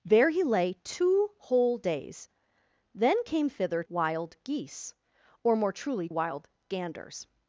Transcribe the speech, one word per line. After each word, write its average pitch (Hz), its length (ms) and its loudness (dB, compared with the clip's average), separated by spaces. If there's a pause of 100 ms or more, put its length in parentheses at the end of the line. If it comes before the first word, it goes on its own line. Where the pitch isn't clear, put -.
There 220 260 6
he 330 140 0
lay 185 400 2
two 392 560 2
whole 247 380 2
days; 165 520 -6 (680)
then 247 300 4
came 302 240 0
thither 170 380 -2
wild 165 560 -2
geese, 247 500 -10 (500)
or, 226 120 4
more 208 160 0
truly, 196 360 -6
wild 160 400 -4 (200)
ganders. - 600 -8 (200)